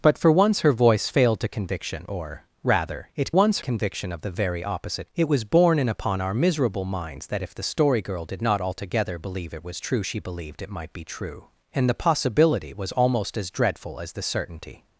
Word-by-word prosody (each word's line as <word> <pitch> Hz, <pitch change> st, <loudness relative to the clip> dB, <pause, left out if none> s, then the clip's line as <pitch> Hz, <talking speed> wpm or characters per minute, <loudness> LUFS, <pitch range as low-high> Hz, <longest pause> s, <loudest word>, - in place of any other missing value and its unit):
But 155 Hz, -1 st, +6 dB
for 165 Hz, -, +6 dB
once 200 Hz, +5 st, +5 dB
her 150 Hz, -, +7 dB
voice 115 Hz, -4 st, +4 dB
failed 120 Hz, -6 st, +4 dB
to -, -, 0 dB
conviction 100 Hz, -6 st, -5 dB
or, -, -, -8 dB, 0.2 s
rather, -, -, 0 dB
it 140 Hz, +3 st, -2 dB
once 200 Hz, +4 st, +4 dB
conviction 105 Hz, -6 st, -3 dB
of 85 Hz, -3 st, -8 dB
the 100 Hz, -, -4 dB
very 90 Hz, -2 st, -2 dB
opposite. 100 Hz, -3 st, -5 dB
It 165 Hz, -2 st, +1 dB
was 140 Hz, -7 st, +2 dB
borne 165 Hz, +8 st, +5 dB
in 130 Hz, -5 st, +2 dB
upon 95 Hz, -3 st, -2 dB
our 95 Hz, +1 st, -2 dB
miserable 125 Hz, -, +1 dB
minds 85 Hz, -7 st, -6 dB
that -, -, -4 dB
if -, -, -9 dB
the -, -, -10 dB
Story 140 Hz, -7 st, +2 dB
Girl 95 Hz, -4 st, -6 dB
did 80 Hz, -, -9 dB
not 105 Hz, -4 st, +1 dB
altogether 95 Hz, 0 st, -3 dB
believe 90 Hz, -1 st, -7 dB
it 80 Hz, 0 st, -10 dB
was 90 Hz, 0 st, -8 dB
true 125 Hz, -5 st, -1 dB
she 105 Hz, +2 st, -4 dB
believed 85 Hz, -5 st, -10 dB
it 95 Hz, -, -9 dB
might 85 Hz, -6 st, -9 dB
be 85 Hz, -, -10 dB
true; -, -, -9 dB, 0.3 s
and 125 Hz, -2 st, +2 dB
the 120 Hz, -, +1 dB
possibility 155 Hz, -1 st, +3 dB
was 100 Hz, -2 st, -6 dB
almost 125 Hz, -5 st, +1 dB
as 100 Hz, -5 st, -3 dB
dreadful -, -, -2 dB
as -, -, -8 dB
the -, -, -9 dB
certainty. 80 Hz, -1 st, -5 dB
105 Hz, 210 wpm, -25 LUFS, 90-135 Hz, 0.3 s, her